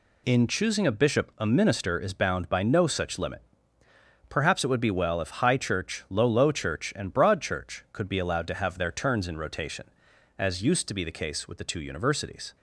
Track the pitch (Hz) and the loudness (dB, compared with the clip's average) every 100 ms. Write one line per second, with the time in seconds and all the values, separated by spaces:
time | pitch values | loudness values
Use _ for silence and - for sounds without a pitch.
0 | _ _ - 123 117 - 226 208 175 104 | _ _ 2 4 4 2 0 2 0 4
1 | 143 117 - _ 107 135 208 117 95 87 | 2 2 -2 _ 2 4 4 2 -2 -2
2 | 95 - 95 92 - 92 104 165 170 - | -4 0 0 0 0 0 4 4 4 0
3 | 80 - 78 - _ _ _ _ _ _ | -4 -2 -4 -6 _ _ _ _ _ _
4 | _ _ _ - 151 - 127 127 117 90 | _ _ _ 0 2 2 0 2 2 2
5 | 85 85 80 - 123 131 - 95 87 - | 0 0 -4 0 2 2 0 -2 -2 -12
6 | - 95 123 113 147 143 90 76 - - | -4 2 4 4 4 2 -4 -4 -8 -8
7 | 95 127 185 196 - 73 - - _ - | -4 4 4 4 -2 -8 -8 -18 _ -8
8 | 95 95 87 85 82 85 95 87 87 - | -4 -2 0 -2 -2 -4 -4 -2 -4 -2
9 | 139 117 87 78 78 - 78 - - _ | -2 0 -2 -6 -8 -6 -8 -10 -16 _
10 | _ _ _ - 98 90 117 170 - 98 | _ _ _ -4 -4 0 0 0 -2 -4
11 | 80 - 80 71 - 87 - 87 69 71 | -6 -4 -6 -6 -10 -10 -8 -6 -8 -2
12 | 123 147 - - - _ | -2 -2 -6 -12 -16 _